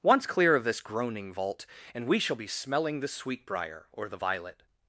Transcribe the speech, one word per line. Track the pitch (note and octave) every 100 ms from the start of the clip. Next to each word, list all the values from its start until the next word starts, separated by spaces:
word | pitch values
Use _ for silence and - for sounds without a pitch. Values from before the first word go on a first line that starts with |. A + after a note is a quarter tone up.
Once | F#3 C4
clear | - - F3
of | C#3+
this | A#2 A2
groaning | - A2 A#2+ A2 G2
vault | F#2 G2 G2 - - -
and | A#2+ A#2+
we | G#3
shall | -
be | B2 G#2
smelling | - C3+ C#3 D#3+ D3+
the | C3+
sweetbriar | - C3 B2+ - F#2 E2 D#2+ -
or | - G#2+
the | G2
violet." | F#2+ F#2+ F2 - _ _